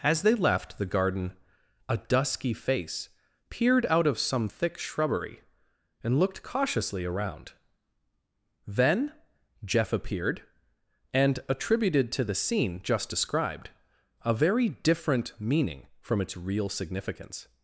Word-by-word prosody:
As 155 +4 +3
they 215 +2 +7
left 90 - +1
the 100 - -2
garden 95 -1 -1 0.5
a - - +1
dusky 130 -1 +1
face 110 -7 -2 0.4
peered 250 +1 +4
out 160 0 +4
of 140 -7 +2
some 120 -3 +1
thick 170 - -3
shrubbery 155 0 -2 0.6
and 125 +6 +2
looked 190 +1 +1
cautiously 265 - -1
around. 90 -1 -5 1.1
Then 160 - +2 0.5
Jeff - - +2
appeared - - -2 0.7
and 135 0 +4
attributed 145 - +2
to 130 - +1
the 100 -4 -3
scene 95 - 0
just 90 - 0
described - - -1 0.5
a 115 0 +1
very 210 - +3
different 155 -7 +1
meaning 105 - -1
from 110 -5 -1
its 90 - -5
real 100 +3 -2
significance. 95 +1 -6
130 Hz, 125 wpm, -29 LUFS, -, 1.1 s, they